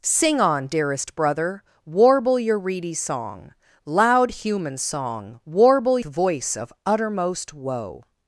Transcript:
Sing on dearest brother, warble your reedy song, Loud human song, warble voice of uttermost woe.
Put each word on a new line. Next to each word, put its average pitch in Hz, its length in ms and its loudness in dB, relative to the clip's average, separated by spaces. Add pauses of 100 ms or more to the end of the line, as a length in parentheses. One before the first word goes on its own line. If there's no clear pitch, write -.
Sing 311 380 2
on 151 240 2
dearest 143 480 -2
brother, 160 480 -2 (240)
warble 247 540 4
your 220 180 0
reedy 180 380 -4
song, 113 580 -8 (320)
Loud 240 460 4
human 180 480 -4
song, 117 640 -6
warble 247 580 4
voice 156 500 -2
of 120 160 -8 (140)
uttermost 196 720 -2
woe. 123 500 -8 (240)